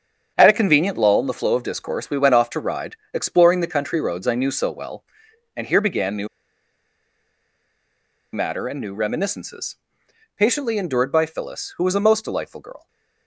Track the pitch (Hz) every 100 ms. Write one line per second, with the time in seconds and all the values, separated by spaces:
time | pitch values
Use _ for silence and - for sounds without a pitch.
0 | _ _ _ - 190 214 196 147 190 151
1 | 104 104 135 120 113 120 120 90 - 87
2 | - 143 139 123 120 - 107 73 73 -
3 | _ 123 - 180 170 180 170 147 139 160
4 | 110 87 120 120 135 135 92 71 67 73
5 | _ _ _ _ _ - 117 180 196 117
6 | 95 104 104 _ _ _ _ _ _ _
7 | _ _ _ _ _ _ _ _ _ _
8 | _ _ _ 107 87 85 120 143 107 98
9 | 107 127 196 95 82 - - - _ _
10 | _ _ _ _ 220 285 262 220 180 127
11 | 135 160 160 - 71 - - - 180 196
12 | 208 214 - 92 78 78 - - _ _
13 | _ _